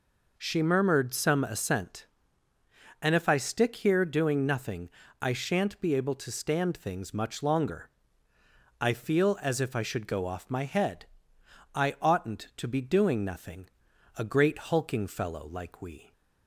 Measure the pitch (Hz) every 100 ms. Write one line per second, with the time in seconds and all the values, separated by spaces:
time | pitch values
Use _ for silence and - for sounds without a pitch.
0 | _ _ _ _ - 165 160 180 196 151
1 | 127 - 165 143 131 104 - 135 87 -
2 | - _ _ _ _ _ _ _ - -
3 | 151 165 165 143 - - 233 - 208 185
4 | 180 143 160 143 135 135 - 90 87 -
5 | - _ 131 127 - 175 202 - 175 135
6 | 131 131 - - - 160 180 160 - 92
7 | 95 107 110 - 143 160 127 82 - _
8 | _ _ _ _ _ _ _ _ 120 120
9 | - 160 196 196 143 127 127 123 110 120
10 | 107 101 90 92 - 127 139 202 170 85
11 | - - _ _ _ - - 143 139 -
12 | 156 175 - 104 - - - 135 127 185
13 | 208 117 98 87 - 87 90 _ _ _
14 | _ - 110 135 147 - - 165 156 117
15 | 98 - 90 82 76 90 87 - 92 73
16 | - _ _ _